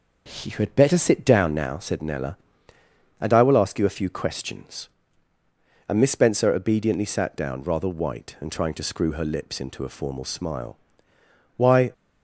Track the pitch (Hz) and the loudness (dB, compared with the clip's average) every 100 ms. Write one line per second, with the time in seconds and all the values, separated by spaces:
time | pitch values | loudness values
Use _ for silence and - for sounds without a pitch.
0 | _ _ - - - - 107 - 143 175 | _ _ -18 -12 -10 -4 0 4 6 6
1 | - - - 110 85 76 69 73 - 82 | 4 2 6 6 6 0 -4 -6 -6 -6
2 | 78 71 67 - _ _ _ _ _ _ | -4 -6 -6 -10 _ _ _ _ _ _
3 | _ _ 110 113 127 131 95 - 101 - | _ _ 4 6 6 4 2 0 -2 0
4 | 92 - 92 - - 98 - - - _ | -6 -4 -6 -6 -12 -12 -14 -18 -18 _
5 | _ _ _ _ _ _ _ _ - 104 | _ _ _ _ _ _ _ _ -4 2
6 | 135 - 120 104 107 92 92 110 110 92 | 2 4 2 4 0 0 0 0 0 -2
7 | 104 - 90 - 73 65 73 80 92 82 | -2 -2 -4 -4 -6 -6 -4 -2 -4 -4
8 | 80 58 - - 78 - 82 78 82 - | -6 -6 -14 -12 -10 -4 -4 -4 -10 -2
9 | 82 73 78 78 - - 67 - 65 - | -2 -2 -4 -6 -8 -12 -10 -10 -12 -8
10 | 71 67 65 - 85 69 58 - _ _ | -10 -8 -10 -8 -8 -8 -10 -16 _ _
11 | _ _ _ _ _ - 123 127 123 _ | _ _ _ _ _ 0 4 6 2 _
12 | _ _ | _ _